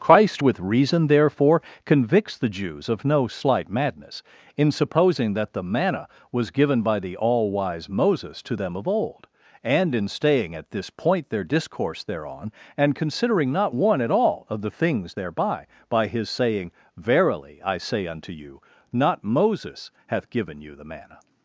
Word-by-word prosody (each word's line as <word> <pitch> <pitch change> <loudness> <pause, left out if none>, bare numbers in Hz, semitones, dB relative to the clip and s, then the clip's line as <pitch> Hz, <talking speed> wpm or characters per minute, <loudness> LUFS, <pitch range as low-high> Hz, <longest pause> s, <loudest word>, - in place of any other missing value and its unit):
Christ 170 +1 +7
with 130 - +2
reason 135 - +3
therefore 150 +2 +5 0.2
convicts 170 - +3
the 125 - 0
Jews 90 -8 -7
of 115 -4 -2
no 140 -3 +3
slight - - 0
madness, - - -4 0.3
in 145 +1 +4
supposing 150 - +2
that 105 0 -3
the - - -5
manna 90 - -1 0.2
was 120 -3 -2
given 140 -4 +3
by 110 -2 +1
the 95 0 -8
all 115 -2 +1
wise 95 -5 -4
Moses - - 0
to - - -4
them 90 0 -5
of 95 - -8
old, 215 +3 -2 0.4
and 170 -9 +2
in 100 -3 -1
staying 125 - +1
at 80 -2 -12
this - - -7
point - - -1
their - - -2
discourse - - -3
thereon 110 +1 -9 0.3
and 145 0 +4
considering 160 - 0
not 200 +4 0
one 205 -10 +3
at 115 - -1
all - - +2
of 105 -1 -5
the 105 0 -4
things 145 - -1
thereby, - - -3 0.2
by 110 -2 +1
His 115 -1 -4
saying, 105 -8 -2 0.2
Verily - - +1
I - - -1
say 95 - -4
unto 80 +2 -10
you, 70 -4 -17 0.3
Not - - +1
Moses 200 - -1 0.2
hath - - -4
given 75 - -5
you 75 -1 -16
the 75 +1 -19
manna. 80 - -16
120 Hz, 170 wpm, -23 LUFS, 95-150 Hz, 0.4 s, Christ